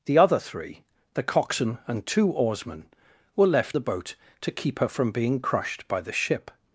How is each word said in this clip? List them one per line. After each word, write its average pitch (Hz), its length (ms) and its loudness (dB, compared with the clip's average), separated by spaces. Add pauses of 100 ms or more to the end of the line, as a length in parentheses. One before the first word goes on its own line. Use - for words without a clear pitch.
The 139 120 4
other 165 220 8
three - 440 -10 (300)
the 135 100 -2
coxswain 123 640 0
and 110 180 -6
two 202 260 2
oarsmen 107 540 -2 (500)
were 196 120 6
left 151 300 2
the 147 80 0
boat 95 340 -4 (260)
to 170 100 -4
keep - 280 -4
her 123 80 2
from 123 240 -2
being 123 300 -2
crushed - 480 -4
by 92 140 -2
the - 120 -10
ship. - 380 -4 (240)